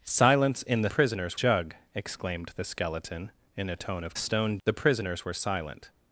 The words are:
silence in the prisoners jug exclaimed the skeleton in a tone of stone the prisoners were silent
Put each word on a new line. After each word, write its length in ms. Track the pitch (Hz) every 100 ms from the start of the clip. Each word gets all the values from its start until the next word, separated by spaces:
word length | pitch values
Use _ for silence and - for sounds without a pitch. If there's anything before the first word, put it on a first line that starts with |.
silence 600 | - - 127 139 135 127
in 180 | - 117
the 80 | 107
prisoners 520 | - 135 107 87
jug 400 | - 127 101 82 - _
exclaimed 560 | 107 - - 92 87 85
the 100 | -
skeleton 680 | 90 - 87 80 - 85 98 _ _ -
in 120 | 95
a 80 | 85
tone 280 | - 90
of 100 | 82
stone 440 | - - 110 110 104
the 80 | -
prisoners 520 | - 151 117 95 87
were 80 | 90
silent 580 | 87 104 95 76 55 - _ _